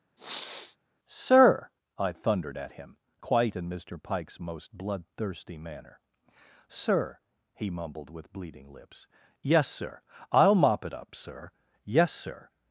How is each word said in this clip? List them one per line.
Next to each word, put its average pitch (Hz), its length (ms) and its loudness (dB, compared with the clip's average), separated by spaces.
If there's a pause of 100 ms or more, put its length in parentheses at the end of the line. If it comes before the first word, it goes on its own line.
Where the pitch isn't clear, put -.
(1040)
"Sir!" - 640 6 (280)
I 95 140 0
thundered 87 440 0
at 69 180 -8
him, - 240 -16 (220)
quite 120 360 0
in 87 120 -6
Mister 87 300 -8
Pike's 87 400 -8
most 85 340 -10
bloodthirsty 95 880 -8
manner. 78 420 -14 (680)
"Sir," 147 500 -2 (380)
he 101 160 -4
mumbled 78 380 -8
with 82 220 -14
bleeding 71 400 -12
lips. - 360 -20 (320)
"Yes, 151 280 2
sir, - 340 -10 (280)
I'll 165 240 6
mop 135 320 2
it 76 80 -8
up, - 220 -14
sir. 71 340 -14 (340)
Yes, 147 280 2
sir." - 400 -12 (180)